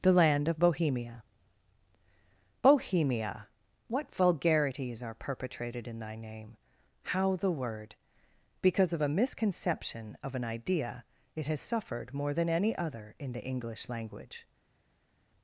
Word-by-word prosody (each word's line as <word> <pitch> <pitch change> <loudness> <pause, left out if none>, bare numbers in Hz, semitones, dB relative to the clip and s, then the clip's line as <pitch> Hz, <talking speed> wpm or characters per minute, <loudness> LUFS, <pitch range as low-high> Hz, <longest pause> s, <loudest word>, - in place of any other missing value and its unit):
The 185 0 +7
Land 155 -4 +6
of 165 -1 +1
Bohemia 140 -9 +1 1.4
Bohemia! 135 - +4 0.4
What 270 +6 -3
vulgarities 145 -8 +2
are 115 -1 -6
perpetrated 120 -2 -6
in 115 0 -8
thy 110 0 -8
name! 110 0 -12 0.5
How 190 0 +1
the 185 +1 +1
word! 115 -8 -5 0.7
Because 185 -1 +4
of 160 - -2
a 145 - +3
misconception 175 - +1
of 135 -1 -6
an 125 -2 -2
idea 120 +1 -2 0.3
it 155 -2 -5
has 155 -2 0
suffered 125 - -1
more 145 +1 -2
than 170 +1 +1
any 175 +7 +2
other 115 -11 -6
in 135 -4 -7
the 120 - -7
English 125 -3 -5
language. 115 -2 -9
140 Hz, 130 wpm, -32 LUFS, 115-170 Hz, 1.4 s, The